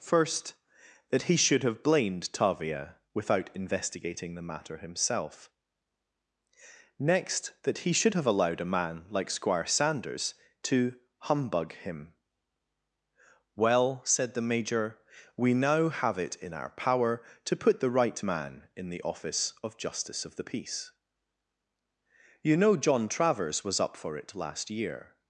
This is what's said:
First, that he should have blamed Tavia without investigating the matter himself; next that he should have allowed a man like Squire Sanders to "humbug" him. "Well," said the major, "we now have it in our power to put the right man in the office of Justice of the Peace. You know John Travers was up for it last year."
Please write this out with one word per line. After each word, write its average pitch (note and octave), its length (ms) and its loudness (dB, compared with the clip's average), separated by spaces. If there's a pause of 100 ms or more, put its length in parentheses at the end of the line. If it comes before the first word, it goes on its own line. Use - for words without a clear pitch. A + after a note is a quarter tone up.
First, - 540 0 (560)
that C3 120 2
he F3 120 4
should C#3+ 280 4
have A2+ 200 0
blamed G#2+ 500 2
Tavia D#2+ 640 0 (180)
without G#2 400 0
investigating F2+ 800 -6
the F2 60 -10
matter E2 360 -10
himself; E2+ 720 -6 (1500)
next - 540 0 (120)
that - 160 -2
he - 140 0
should G#3+ 220 4
have E3 100 0
allowed F2+ 340 4
a F2 120 -2
man E2+ 400 -2
like F#2+ 180 -2
Squire F2 380 0
Sanders B2+ 680 -2 (300)
to B2 320 2 (240)
"humbug" G2+ 540 0
him. E2 400 -10 (1400)
"Well," B2+ 480 4
said B2 300 0
the B2 80 -2
major, A#2 560 0 (400)
"we B2 160 4
now D3 360 4
have A#2 280 -2
it F2 200 -4
in F2+ 140 -10
our C#2+ 200 -8
power A#2+ 520 0 (220)
to - 100 0
put - 240 4
the B2+ 120 2
right A#2+ 320 2
man D2+ 520 -4
in F#2 140 -8
the F2 140 -6
office - 600 -4
of A2 140 -8
Justice - 480 -6
of - 120 -12
the - 80 -8
Peace. - 500 -8 (1500)
You D3+ 120 6
know G3+ 220 6
John B2 320 2
Travers A2 540 0
was F#2+ 160 -2
up - 180 0
for D2+ 220 -8
it - 180 -12
last D#2 340 -8
year." G2+ 460 -6 (140)